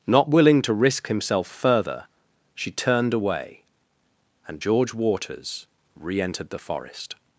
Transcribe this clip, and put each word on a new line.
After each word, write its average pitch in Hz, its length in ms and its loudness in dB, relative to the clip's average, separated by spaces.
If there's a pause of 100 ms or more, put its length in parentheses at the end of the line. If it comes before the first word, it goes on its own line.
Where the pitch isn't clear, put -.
Not 135 220 4
willing 151 340 6
to 113 100 -2
risk 123 340 0
himself 101 400 -2
further 98 580 0 (500)
she - 160 -8
turned 120 420 0
away, 98 500 -4 (840)
and 78 140 -12
George 113 340 0
Waters 101 760 -4 (280)
re 87 260 -4
entered 92 280 -6
the 85 100 -10
forest. - 560 -10 (220)